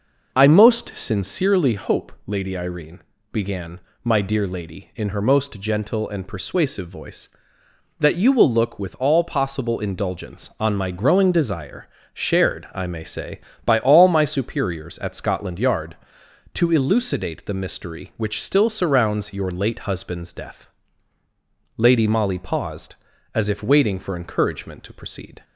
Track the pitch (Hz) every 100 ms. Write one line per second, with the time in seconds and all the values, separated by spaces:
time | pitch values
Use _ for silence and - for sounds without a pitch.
0 | _ _ _ 127 143 160 240 - - -
1 | - 104 95 - 190 190 147 104 - 151
2 | - - - 101 95 90 90 87 78 85
3 | _ _ _ 110 95 95 82 87 - _
4 | 117 110 98 107 98 90 82 82 - -
5 | 104 101 107 139 135 98 104 107 104 110
6 | 107 98 90 98 - 185 151 - 87 85
7 | 73 - - _ _ _ _ _ _ _
8 | 147 151 226 262 160 113 113 - 98 -
9 | 131 160 170 147 135 - 120 117 104 92
10 | 95 90 67 64 - _ 110 101 95 90
11 | 117 190 190 170 123 85 73 - - _
12 | _ - - 170 143 82 - - 90 85
13 | 80 - 76 - - - - 113 131 156
14 | 185 165 151 - 127 143 104 82 78 -
15 | 95 - 110 95 95 87 123 92 80 -
16 | _ - - _ - - 170 160 135 233
17 | - 104 90 82 - 95 95 - 87 80
18 | 85 - 110 - - 196 226 - 170 135
19 | 110 107 101 98 95 90 104 117 - 92
20 | - 87 85 - 73 - - _ _ _
21 | _ _ _ _ _ _ _ - 117 123
22 | 107 110 101 92 - 156 90 78 - -
23 | _ _ _ 110 104 98 104 147 117 95
24 | - 90 85 - 120 78 - 76 - -
25 | - - - - _